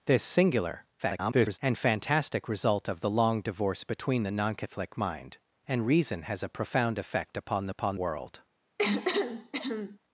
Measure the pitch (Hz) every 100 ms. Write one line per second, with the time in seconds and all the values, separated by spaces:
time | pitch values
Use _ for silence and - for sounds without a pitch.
0 | - 127 - - 185 127 90 - _ _
1 | - 85 101 123 107 98 135 117 131 107
2 | - 151 - 107 - 107 120 104 - 87
3 | 107 110 113 113 104 92 101 92 - -
4 | - 127 98 104 104 104 104 - 92 -
5 | 98 78 65 - _ _ - 127 113 160
6 | 147 87 82 101 95 - 110 135 117 104
7 | - - 82 - - 101 95 - 104 98
8 | 90 76 64 - _ _ _ - 208 202
9 | 359 339 247 233 - 262 262 220 196 -
10 | _